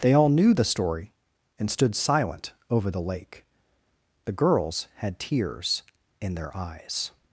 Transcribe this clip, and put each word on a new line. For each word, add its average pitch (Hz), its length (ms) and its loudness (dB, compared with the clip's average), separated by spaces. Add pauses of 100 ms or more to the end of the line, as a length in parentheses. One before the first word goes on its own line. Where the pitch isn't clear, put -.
They 127 140 6
all 147 140 6
knew 185 260 6
the 131 80 2
story, 87 500 -2 (460)
and 107 100 -2
stood 120 240 2
silent 101 600 -2 (180)
over 107 180 0
the 90 140 -4
lake; 90 420 -10 (800)
the 110 60 -6
girls 101 640 0
had 98 240 -6
tears 90 640 -4 (360)
in 92 140 -6
their 82 240 -8
eyes. 85 560 -10 (220)